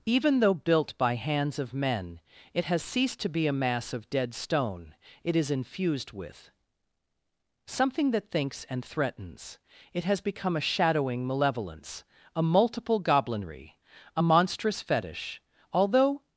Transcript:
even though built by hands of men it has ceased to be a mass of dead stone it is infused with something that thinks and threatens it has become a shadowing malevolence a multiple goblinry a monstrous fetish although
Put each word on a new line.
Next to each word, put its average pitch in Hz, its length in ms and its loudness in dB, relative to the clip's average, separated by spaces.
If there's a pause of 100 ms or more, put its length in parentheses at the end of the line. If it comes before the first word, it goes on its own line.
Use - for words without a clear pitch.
even 262 320 4
though 202 160 6
built 160 420 0
by 123 160 2
hands 147 460 -2
of 127 160 -6
men 107 440 -2 (360)
it 170 100 0
has 170 180 0
ceased - 380 -2
to - 80 -4
be 160 180 0
a 147 60 2
mass 123 400 -2
of 117 180 -8
dead 127 240 -2
stone 95 640 -4 (280)
it 165 120 0
is 151 140 2
infused 143 640 -2
with 90 360 -12 (1160)
something 269 460 0
that 220 200 -2
thinks 139 380 -2
and 127 140 -4
threatens 95 760 -6 (340)
it 175 140 -4
has 196 160 0
become 190 340 -2
a 151 60 0
shadowing 135 640 0
malevolence 123 760 -2 (300)
a 165 80 -2
multiple 214 580 2
goblinry 107 760 0 (420)
a 170 60 2
monstrous 175 600 2
fetish 101 600 -4 (300)
although 254 500 2 (140)